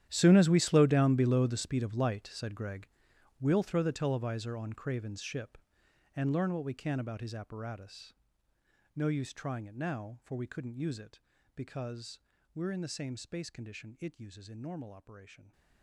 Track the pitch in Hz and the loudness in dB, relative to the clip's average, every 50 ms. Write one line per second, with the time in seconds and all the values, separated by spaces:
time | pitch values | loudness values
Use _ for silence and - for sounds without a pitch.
0 | _ _ - - - 170 185 202 180 160 175 175 - - - 156 151 139 143 139 | _ _ 0 8 10 10 12 12 10 8 6 4 4 6 8 8 8 8 8 6
1 | 139 135 135 127 127 123 127 127 127 120 120 110 - - 139 127 117 104 104 117 | 6 6 6 4 4 4 6 4 4 2 0 -4 -4 -2 -2 -2 -2 -2 -2 0
2 | 131 123 104 104 - - - - 120 110 101 104 110 101 98 98 98 _ _ _ | 0 0 -2 -4 -8 -14 -10 -8 -8 -8 -6 -6 -6 -8 -8 -10 -12 _ _ _
3 | _ _ _ _ _ _ _ _ 131 139 170 208 196 - - 170 165 160 147 - | _ _ _ _ _ _ _ _ 2 4 4 4 2 2 0 0 0 0 -2 0
4 | 151 143 135 123 117 117 113 113 107 117 117 113 110 107 110 - - 143 127 120 | 0 0 0 0 -2 -2 -4 -4 -6 -6 -8 -6 -6 -8 -8 -6 -6 -4 -4 -4
5 | 110 107 104 95 - - - 135 110 - - - _ _ _ _ _ _ _ _ | -4 -6 -8 -8 -10 -8 -6 -8 -8 -8 -16 -20 _ _ _ _ _ _ _ _
6 | _ _ _ 143 139 139 143 165 185 185 175 165 143 139 123 - - 156 143 131 | _ _ _ -2 0 0 2 2 0 0 -2 -2 -4 -6 -8 -6 -4 -4 -2 -2
7 | 120 117 113 107 120 113 113 110 104 _ 113 107 113 117 117 98 98 98 - - | -4 -6 -8 -8 -8 -8 -8 -10 -10 _ -10 -10 -8 -10 -10 -12 -14 -18 -18 -20
8 | - - _ _ _ _ _ _ _ _ _ _ _ _ _ _ _ _ _ 147 | -20 -20 _ _ _ _ _ _ _ _ _ _ _ _ _ _ _ _ _ -2
9 | 151 151 151 143 131 - - - - 143 127 117 107 101 104 120 151 175 151 113 | 0 0 0 0 -2 -6 -10 -10 -6 -6 -6 -6 -8 -10 -8 -6 -6 -4 -4 -6
10 | 104 104 123 120 _ - 135 123 123 120 - 165 131 120 117 123 151 165 131 107 | -8 -10 -14 -16 _ -10 -8 -8 -8 -8 -8 -10 -10 -8 -8 -6 -6 -6 -6 -6
11 | 107 - - _ _ _ _ _ _ _ _ - 127 - - 139 123 120 120 117 | -12 -18 -20 _ _ _ _ _ _ _ _ -12 -12 -8 -8 -8 -8 -6 -8 -10
12 | 117 - - _ _ _ _ _ _ _ _ 156 170 190 196 185 175 147 - - | -12 -16 -18 _ _ _ _ _ _ _ _ -6 -4 -4 -4 -4 -6 -6 -6 -6
13 | 151 131 127 117 - _ - 170 170 - _ - 117 110 101 - - 110 120 _ | -6 -6 -6 -8 -10 _ -10 -10 -10 -10 _ -12 -12 -12 -12 -14 -14 -16 -14 _
14 | 170 170 _ - 113 104 95 107 98 104 113 110 123 160 180 165 127 107 98 95 | -12 -12 _ -12 -16 -16 -14 -16 -16 -14 -12 -10 -10 -8 -8 -10 -10 -12 -16 -18
15 | _ - 107 101 95 98 - - 101 101 _ _ _ _ _ _ | _ -20 -20 -20 -20 -20 -20 -20 -20 -20 _ _ _ _ _ _